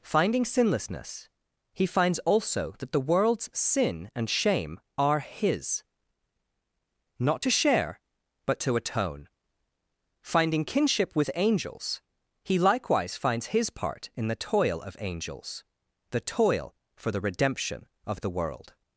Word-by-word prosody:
Finding 205 +11 +3
sinlessness, 240 -2 0 0.4
he 190 - +1
finds 180 -1 +2
also 215 0 +1
that 135 -1 -9
the 145 - +2
world's 200 - +2
sin 95 - +3
and 115 -2 -3
shame 85 -3 +1 0.2
are 145 +2 +3
his, - - -1 1.3
not 145 +6 +1
to 260 - +1
share, 290 +3 +3 0.5
but - - 0
to 125 -3 +1
atone; 85 -10 -3 0.9
finding 160 -1 +2
kinship 265 - +2
with 150 -1 +2
angels, 200 +3 0 0.4
he 190 -2 +1
likewise 195 +7 +2
finds 120 -4 -1
his 225 0 +2
part - - -7
in 115 -3 -3
the 115 - -1
toil - - +1
of - - -12
angels, 90 -5 -7 0.5
the - - 0
toil - - +1 0.2
for - - -4
the - - -2
redemption 105 +7 -1 0.2
of - - -5
the 100 - -2
world. 85 -3 -6
155 Hz, 130 wpm, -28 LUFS, -, 1.3 s, Finding